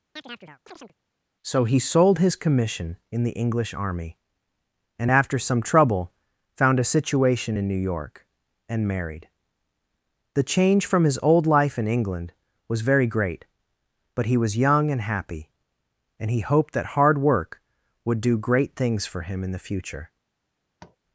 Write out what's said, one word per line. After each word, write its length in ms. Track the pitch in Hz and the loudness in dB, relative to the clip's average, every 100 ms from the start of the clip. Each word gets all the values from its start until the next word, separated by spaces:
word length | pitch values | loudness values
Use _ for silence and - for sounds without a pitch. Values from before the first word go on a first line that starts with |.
| _ 302 262 240 - 135 _ 339 233 _ _ _ _ _ | _ -20 -18 -18 -20 -20 _ -20 -20 _ _ _ _ _
So 220 | - 135 | -4 0
he 160 | 113 131 | 2 0
sold 400 | - 165 185 170 | 2 4 4 4
his 160 | 185 - | 2 0
commission 600 | 170 131 113 - 82 85 _ | 0 0 0 -4 -10 -10 _
in 120 | 117 | -4
the 80 | 120 | -4
English 420 | - 117 117 107 | -2 -2 -2 -4
army, 440 | 73 98 87 82 - _ _ _ _ _ _ _ - | -6 -6 -6 -8 -14 _ _ _ _ _ _ _ -6
and 140 | 117 | 2
after 280 | 131 131 127 | 2 2 -4
some 240 | - 123 | 0 -2
trouble 500 | - 160 139 98 87 _ _ _ _ - | 2 4 4 0 -4 _ _ _ _ 0
found 240 | 131 127 | 2 2
a 40 | |
situation 760 | 120 156 - 139 131 123 - | 2 0 0 2 2 2 -2
in 120 | 107 98 | -4 -2
New 100 | 95 | -2
York, 480 | 95 85 73 - _ _ _ _ _ | -2 -4 -8 -16 _ _ _ _ _
and 180 | 113 104 | -4 -2
married. 400 | 95 82 78 - _ _ _ _ _ _ _ _ _ _ | -2 -6 -10 -18 _ _ _ _ _ _ _ _ _ _
The 80 | - | -2
change 420 | 139 - 185 202 | 0 2 4 4
from 180 | - 185 | 2 2
his 160 | 160 131 | 2 2
old 240 | 147 170 | 4 4
life 320 | 160 147 143 - | 4 2 2 -2
in 120 | 107 | -2
England 420 | 120 101 87 85 _ _ _ _ | 0 -2 -4 -8 _ _ _ _
was 100 | 113 | -4
very 280 | 113 139 123 | 2 2 2
great, 360 | 110 98 78 - _ _ _ _ _ _ | 0 -4 -6 -16 _ _ _ _ _ _
but 120 | - 113 | -6 0
he 100 | 123 | 0
was 200 | 113 107 | 0 0
young 320 | 135 147 151 | 2 2 2
and 120 | 135 | -2
happy, 500 | 104 101 - 82 76 _ _ _ _ _ _ _ | -4 -6 -6 -12 -14 _ _ _ _ _ _ _
and 140 | 110 | -4
he 80 | 120 | -4
hoped 340 | - 147 151 | 0 0 0
that 240 | 120 - - | -6 -4 2
hard 200 | 147 147 | 2 2
work 440 | 143 110 82 - _ _ _ _ | 2 0 -2 -14 _ _ _ _
would 160 | 117 113 | -4 -2
do 160 | 120 113 | 0 0
great 360 | 107 123 143 - | 0 0 0 -2
things 280 | 123 107 | -2 -2
for 180 | - 90 | -4 -8
him 200 | 82 95 | -8 -6
in 80 | 92 | -6
the 80 | 92 | -8
future. 520 | - 98 - 69 71 _ _ _ _ _ _ _ - _ _ | -6 -8 -8 -14 -16 _ _ _ _ _ _ _ -20 _ _